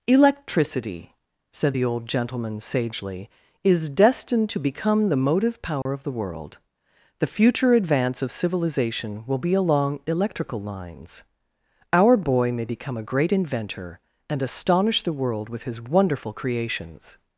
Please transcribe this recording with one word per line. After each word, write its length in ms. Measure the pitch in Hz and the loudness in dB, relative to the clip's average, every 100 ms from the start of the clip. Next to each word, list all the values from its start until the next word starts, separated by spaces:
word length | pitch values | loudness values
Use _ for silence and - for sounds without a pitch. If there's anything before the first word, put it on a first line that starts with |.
| - | 4
"Electricity," 1080 | 262 285 285 - 175 147 131 110 85 - _ _ _ _ | 6 6 4 -2 0 0 -2 -6 -10 -14 _ _ _ _
said 220 | - 147 | -2 0
the 120 | 131 | 0
old 220 | 123 117 117 | -2 -2 -2
gentleman, 540 | 131 120 123 113 107 | -4 -2 -6 -6 -8
sagely, 680 | - 135 117 - 98 92 98 _ _ _ | -4 -2 -2 -6 -8 -10 -12 _ _ _
"is 260 | 196 175 160 | 2 2 0
destined 580 | 139 214 262 - 233 220 | 4 4 4 -2 0 0
to 120 | 160 | 0
become 480 | 139 - 214 214 214 | -4 -2 0 2 2
the 100 | 135 | 2
motive 420 | 135 170 226 226 | 2 2 0 -4
power 320 | - 147 131 | -6 -4 -4
of 120 | 135 | -6
the 60 | 143 | -6
world. 480 | 120 98 80 76 - _ _ _ _ _ _ | -6 -6 -6 -12 -16 _ _ _ _ _ _
The 80 | 143 | -4
future 460 | - 226 - 254 | 4 4 6 4
advance 500 | 240 170 143 127 127 | 4 4 2 2 -2
of 80 | 127 | -6
civilization 960 | - 175 180 170 147 117 - 110 104 113 | -2 -2 0 0 0 -2 -2 -6 -8 -4
will 120 | 135 | -2
be 160 | 175 | 2
along 460 | 190 180 147 139 143 - | 2 4 2 2 -2 -4
electrical 540 | 165 202 - 165 110 | -2 -2 -4 -6 -6
lines. 640 | 104 98 87 73 98 - _ _ _ _ _ _ _ | -6 -10 -12 -14 -16 -18 _ _ _ _ _ _ _
Our 240 | 175 214 247 | 4 6 4
boy 360 | 147 127 123 | 4 2 2
may 120 | 120 | -2
become 320 | 113 117 - 120 | -4 -6 -6 -8
a 60 | |
great 300 | 107 131 165 | -2 0 2
inventor 680 | 196 160 123 104 - 90 87 _ _ - | 0 0 -4 -6 -10 -10 -14 _ _ -8
and 120 | 147 | -4
astonish 640 | 131 - - 180 214 208 | -4 -4 2 2 2 0
the 100 | - | -2
world 360 | 147 127 110 107 | -2 -2 -2 -6
with 160 | 117 | -8
his 160 | - 117 | -8 -10
wonderful 520 | 117 170 196 139 113 | 0 2 4 0 -6
creations." 840 | - 131 120 117 - 82 78 - - _ | -6 -4 -2 -4 -6 -8 -14 -20 -20 _